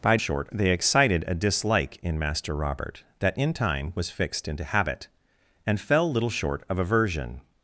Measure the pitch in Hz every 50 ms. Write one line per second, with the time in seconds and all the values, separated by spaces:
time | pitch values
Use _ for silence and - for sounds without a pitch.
0 | - 110 113 113 - - 76 69 71 - - 101 104 92 90 90 - - - 139
1 | 139 120 92 82 - - 90 82 101 104 - - - 107 110 98 69 67 - -
2 | - 87 80 78 78 76 76 - - - 78 73 76 71 69 - - - - -
3 | _ _ _ _ - 95 - - 139 160 160 - 123 92 73 69 69 80 - 90
4 | 85 - - - 80 73 - - - 80 78 78 82 - - 104 92 76 67 -
5 | - - _ _ _ _ _ _ _ _ _ _ _ 110 104 98 - - 147 156
6 | 170 170 139 117 113 117 104 - - 73 69 71 - _ 95 90 92 90 113 113
7 | 110 101 82 76 65 58 62 67 - _ _ _